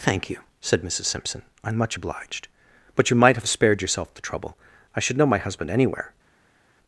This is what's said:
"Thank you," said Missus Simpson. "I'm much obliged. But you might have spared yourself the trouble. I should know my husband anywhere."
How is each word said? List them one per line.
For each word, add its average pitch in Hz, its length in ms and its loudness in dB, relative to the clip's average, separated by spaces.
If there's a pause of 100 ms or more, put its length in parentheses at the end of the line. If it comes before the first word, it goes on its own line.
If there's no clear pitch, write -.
"Thank - 280 -2
you," - 80 -8 (220)
said 87 220 0
Missus - 240 -6
Simpson. - 360 -8 (200)
"I'm 110 140 -4
much 113 180 -2
obliged. - 540 -10 (480)
But - 140 2
you 123 80 4
might 123 180 8
have - 140 -4
spared 104 320 2
yourself 87 320 -4
the - 80 -20
trouble. - 360 -10 (380)
I - 60 -2
should - 160 -2
know 147 100 4
my 104 120 2
husband 85 320 -6
anywhere." 117 420 0 (760)